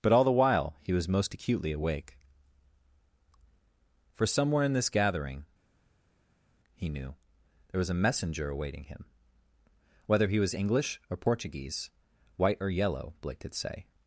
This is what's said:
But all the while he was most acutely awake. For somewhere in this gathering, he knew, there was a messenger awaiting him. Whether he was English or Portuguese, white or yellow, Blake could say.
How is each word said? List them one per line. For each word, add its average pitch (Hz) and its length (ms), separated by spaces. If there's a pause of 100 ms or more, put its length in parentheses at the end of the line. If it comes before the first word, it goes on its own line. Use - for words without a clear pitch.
But 107 100
all 123 120
the 131 80
while 123 500
he - 120
was 87 140
most 95 260
acutely 101 380
awake. 76 460 (2000)
For 113 120
somewhere 143 400
in 139 80
this 127 180
gathering, 76 540 (1300)
he 87 140
knew, 67 260 (560)
there 92 80
was 92 100
a 87 60
messenger 87 540
awaiting 71 360
him. - 200 (1000)
Whether 104 220
he 107 100
was 98 140
English 107 560
or 87 80
Portuguese, 73 760 (460)
white 95 240
or 98 80
yellow, 87 520
Blake 71 180
could - 160
say. - 320 (200)